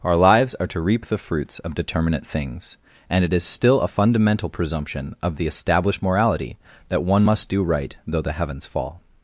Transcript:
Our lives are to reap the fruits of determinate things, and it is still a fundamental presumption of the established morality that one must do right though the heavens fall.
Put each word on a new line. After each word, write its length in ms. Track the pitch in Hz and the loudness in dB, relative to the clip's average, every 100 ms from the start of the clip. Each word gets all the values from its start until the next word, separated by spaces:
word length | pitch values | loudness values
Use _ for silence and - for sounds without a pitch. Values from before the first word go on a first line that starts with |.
Our 120 | 90 | 2
lives 400 | 85 92 110 127 | 4 6 6 4
are 120 | - 92 | -2 -4
to 120 | 87 | -2
reap 260 | 82 117 | 0 0
the 120 | - 104 | -2 -6
fruits 420 | - 80 69 - | -2 -4 -4 -8
of 160 | 87 | -6
determinate 500 | 76 80 85 82 78 | -6 -4 0 0 -2
things, 520 | - 78 69 62 - - _ _ _ | -4 -6 -6 -6 -6 -6 _ _ _
and 140 | 92 | 0
it 100 | 87 | 2
is 100 | 87 | 2
still 380 | - - 120 135 | 2 4 4 4
a 60 | 90 | 0
fundamental 640 | - 107 113 107 104 82 | 2 2 4 2 2 -4
presumption 680 | - 80 78 73 69 69 - | -4 -4 -4 -6 -8 -10 -6
of 140 | 87 | -6
the 100 | 76 | -2
established 560 | 80 - - 87 92 92 | -4 -2 2 2 2 -2
morality 560 | 95 92 113 78 60 - _ - _ | 0 2 2 0 -6 -12 _ -20 _
that 140 | 90 | -2
one 200 | 87 98 | 2 4
must 280 | 104 107 - | 4 2 0
do 120 | 98 | -2
right 320 | 85 78 69 - - | 0 -2 -4 -10 -4
though 140 | 80 | -4
the 100 | 73 | -4
heavens 340 | 76 76 69 - | -4 -6 -6 -6
fall. 360 | 78 65 82 _ _ | -6 -6 -10 _ _